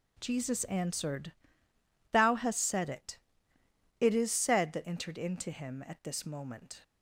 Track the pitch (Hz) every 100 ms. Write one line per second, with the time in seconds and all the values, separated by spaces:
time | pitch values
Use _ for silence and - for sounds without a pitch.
0 | _ _ - 247 247 240 - 190 180 -
1 | 156 139 156 - _ _ _ _ _ _
2 | _ 226 220 233 233 220 - 196 165 135
3 | - - _ _ _ _ _ _ _ _
4 | 233 220 233 - - 226 160 156 175 170
5 | - 160 170 180 - 151 135 131 - 156
6 | 165 143 156 147 135 117 - - _ _